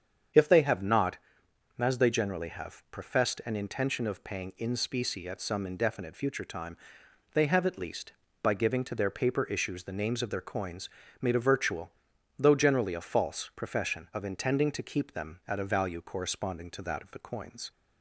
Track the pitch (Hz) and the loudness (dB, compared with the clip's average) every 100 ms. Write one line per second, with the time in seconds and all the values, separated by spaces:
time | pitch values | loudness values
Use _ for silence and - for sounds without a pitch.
0 | _ _ _ 151 147 170 139 104 98 113 | _ _ _ 4 8 6 8 0 4 4
1 | 92 - _ _ _ _ _ - 123 127 | 4 -2 _ _ _ _ _ -2 0 4
2 | 123 113 101 87 82 - - - _ - | 4 4 0 -2 -6 -8 -12 -12 _ -14
3 | - 131 123 - - 107 101 - 135 - | -2 0 0 -2 -4 -4 -4 -2 -2 -2
4 | 113 95 - 95 92 - 117 120 - 127 | -4 -4 -8 -8 -8 -6 -4 -2 -4 -2
5 | 120 98 87 92 - 104 95 92 113 - | -4 -6 -8 -8 -4 -2 -2 0 -2 -2
6 | 82 - 139 - 95 92 82 85 - - | -12 -4 -4 -4 -8 -8 -8 -12 -18 -20
7 | - _ _ 151 147 185 180 180 87 - | -20 _ _ 0 2 2 2 -4 -8 -8
8 | - _ _ _ 110 101 110 123 123 113 | -14 _ _ _ 0 2 2 2 -2 -2
9 | 101 - 123 127 123 101 - 87 - 95 | -2 2 0 0 -2 -2 -4 -6 -6 -2
10 | 107 120 113 98 - 120 95 87 - - | -2 -2 -2 -4 -4 -6 -4 -8 -14 -16
11 | - - 123 120 120 135 - 87 85 _ | -20 -2 2 4 4 4 2 -2 -8 _
12 | _ _ _ - 143 143 147 131 98 85 | _ _ _ 4 6 8 6 4 0 -4
13 | - 120 80 - - - 113 113 95 - | 0 0 0 -4 -12 -10 -4 -2 -2 -6
14 | - 107 98 92 131 139 147 - - 143 | -8 -8 -6 -4 -2 2 0 -2 -4 -4
15 | 139 - 78 87 - 101 98 101 95 85 | -2 -6 -8 -12 -6 -4 0 2 0 -4
16 | - 95 90 - 98 85 87 - 87 73 | -8 -6 -6 -4 -4 -6 -10 -8 -6 -6
17 | - - - 113 - - - _ _ _ | -8 -16 -8 -8 -8 -12 -16 _ _ _